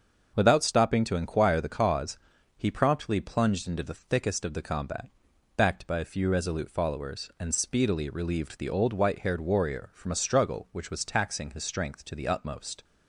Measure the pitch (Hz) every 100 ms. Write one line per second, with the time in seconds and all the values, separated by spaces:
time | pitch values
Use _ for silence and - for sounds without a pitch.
0 | _ _ _ - 104 120 - 120 113 113
1 | 113 90 82 110 104 82 78 - 107 73
2 | 65 - _ _ _ _ 104 - 135 147
3 | - 101 - - 113 95 - 82 78 82
4 | _ 131 107 - 87 80 - 78 69 -
5 | - _ _ _ _ - 101 90 - 85
6 | 80 98 92 90 90 80 76 - 82 71
7 | 69 80 - _ 85 - - 123 123 82
8 | 73 82 85 85 73 - 69 92 117 101
9 | 101 - 98 85 80 101 80 65 - -
10 | 92 85 - 131 107 58 - 92 - -
11 | - 113 101 - 80 80 - - 78 65
12 | - 76 67 - 76 71 - - _ _